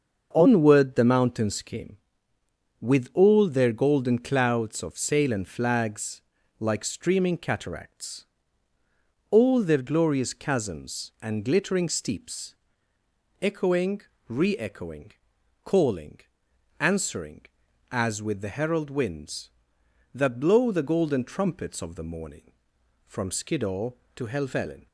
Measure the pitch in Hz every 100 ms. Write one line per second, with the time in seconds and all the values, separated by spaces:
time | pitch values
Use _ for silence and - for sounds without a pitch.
0 | _ _ _ 156 220 208 151 143 135 127
1 | 120 127 123 120 104 - - 113 - 107
2 | _ _ _ _ _ _ _ _ 110 139
3 | 123 - 202 214 202 131 123 113 139 147
4 | 127 120 - 135 123 117 110 - 85 -
5 | - 147 143 104 92 - 120 120 113 107
6 | - - _ _ _ _ 110 107 - -
7 | 170 190 180 170 - 110 - 82 - _
8 | - - _ _ _ _ _ _ _ _
9 | _ _ _ 208 254 254 180 147 127 156
10 | 160 139 120 - - 131 104 78 67 -
11 | - _ 110 107 107 180 196 185 170 -
12 | - 98 - - - _ _ _ _ _
13 | _ _ _ _ 196 202 185 180 185 202
14 | _ _ _ 117 196 180 107 - 85 76
15 | 73 _ _ _ _ _ - 196 139 90
16 | 76 - _ _ _ _ _ _ 151 196
17 | - 101 76 76 - _ _ _ _ 123
18 | 117 107 107 101 104 98 156 165 147 139
19 | 113 78 69 - - _ _ _ _ _
20 | _ 127 135 120 151 220 247 175 143 165
21 | 160 135 120 - 196 - 87 - 85 90
22 | 82 82 80 76 _ _ _ _ _ _
23 | _ - 95 - - 160 104 95 120 -
24 | _ - 117 139 135 139 85 69 _